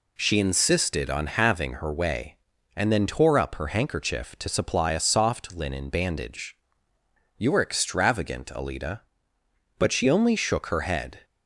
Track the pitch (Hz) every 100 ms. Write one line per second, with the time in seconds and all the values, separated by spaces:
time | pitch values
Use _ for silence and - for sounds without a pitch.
0 | _ - - 104 98 87 - 170 - 80
1 | 65 69 76 - 113 85 69 62 78 76
2 | 87 64 - _ _ _ _ - 107 107
3 | 101 - 156 143 82 - 76 104 147 80
4 | - 58 - - - - - 90 82 80
5 | - 113 110 123 - 87 71 67 69 85
6 | 90 80 57 - - _ _ _ _ _
7 | _ _ _ _ 110 180 98 - - 90
8 | 101 113 71 62 65 60 67 65 69 104
9 | _ _ _ _ _ _ _ _ 107 -
10 | 131 175 233 220 - 85 - 82 78 80
11 | 62 - _ _